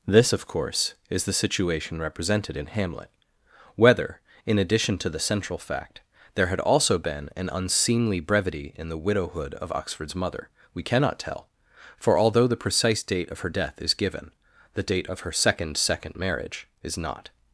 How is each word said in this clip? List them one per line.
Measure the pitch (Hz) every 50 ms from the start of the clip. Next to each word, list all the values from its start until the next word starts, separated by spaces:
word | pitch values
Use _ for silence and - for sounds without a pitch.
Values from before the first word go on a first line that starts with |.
| _
This, | - 95 110 123 - 120
of | - -
course, | - - 85 69 - - - - - - _ _ _
is | - 92 -
the | 101 92
situation | - - - - - 95 87 82 78 - - 82 80
represented | 80 78 - - 85 87 104 107 107 - 78
in | 80 -
Hamlet. | - - 110 98 90 73 - - _ _ _ _ _ _ _ _ _ _ - - - _
Whether, | - 110 123 120 - 76 - - - _ _ - - _
in | - 107
addition | 104 95 85 107 110 - - 101 90
to | - 92
the | 78 78
central | - - 107 104 92 - 90 80
fact, | - - 73 67 69 - _ - _ _ _ _ - - _
there | - 95
had | 90 95 -
also | - - 131 151 - - 104
been | 87 78 - 73 71 71 - -
an | - 92 87
unseemly | - 92 92 90 - - - - 117 117 120 110 98 87
brevity | 78 - 104 104 95 95 76 76 71 - -
in | - 80 82
the | 82
widowhood | 80 78 101 104 101 87 - - 82 73 71 -
of | - - -
Oxford's | - - - - - - 80 76 -
mother | 92 92 87 - - - _ _ _ _ _ _
we | 87
cannot | - - 117 127 147 95 - -
tell; | - - - - - _ _ _ _ _ _ - - - -
for | _ - 117 92
although | 80 107 113 107 117 123
the | 123 120
precise | - - 104 - - - 117 110 - -
date | - 98 90 82 -
of | 82 -
her | -
death | 90 - 98 87 - - -
is | - 104 -
given, | - 101 92 80 - - - _ _ _ _ _ _ _ _ _
the | 107 -
date | - 95 92 - -
of | 92 -
her | - 85 -
second | - - 113 - - 85 78 73
second | - - - 85 - - 82 -
marriage | - 92 95 82 64 - - - - - _ _ _
is | - - -
not. | 92 80 76 - - - - _ _ _ _